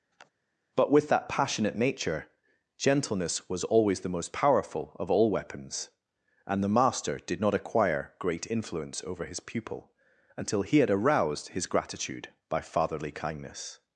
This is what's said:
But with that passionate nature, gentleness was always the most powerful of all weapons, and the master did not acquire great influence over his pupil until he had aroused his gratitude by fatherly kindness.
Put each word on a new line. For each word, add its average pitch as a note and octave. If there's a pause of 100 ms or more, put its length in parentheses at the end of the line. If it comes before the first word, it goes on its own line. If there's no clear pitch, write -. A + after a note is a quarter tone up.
(760)
But B2+
with D3
that -
passionate A#2
nature, G2+ (500)
gentleness A2
was F2+
always G#2
the -
most F2
powerful G#2
of F2
all G#2
weapons, C#2+ (560)
and G2
the G2+
master A2+
did F2
not G2+
acquire F2+
great E2+
influence E2+
over E2+
his D2
pupil - (440)
until G2
he D3
had A#2+
aroused G2+
his F2+
gratitude - (180)
by D#2+
fatherly D#2
kindness. - (160)